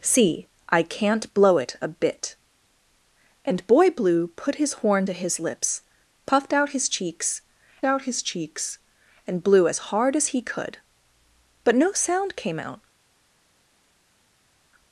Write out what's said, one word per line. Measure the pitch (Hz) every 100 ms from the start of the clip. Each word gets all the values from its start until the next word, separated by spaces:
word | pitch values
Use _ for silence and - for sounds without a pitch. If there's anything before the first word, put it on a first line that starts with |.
See, | - - 196 151 - _ -
I | 170
can't | 165 - 208 220 -
blow | 202 196 170
it | 123 -
a | 147
bit." | 156 160 - - - _ _ _ _ _ _ _ _ _ _
And | - 180 -
Boy | 254 370
Blue | - 185 170 170
put | - -
his | 277 294
horn | - 214 196 190
to |
his | 175 180 -
lips, | 165 123 - - _ _ _ _ -
puffed | 277 285
out | 285 285
his | 269 -
cheeks | - 175 - - - _ _ _ _
out | 269 269
his | 269 233
cheeks | - 180 156 - - - _ _ _ _ -
and | 180
blew | 196 196 165
as | 139
hard | - 202 262 302
as | -
he | 254
could, | 226 - - - _ _ _ _ _ _ _ _
but | 247
no | 240 339
sound | - - 359 392 -
came | 185 160
out. | - 135 _ _ _ _ _ _ _ _ _ _ _ _ _ _ _ _ _ _ _ _ _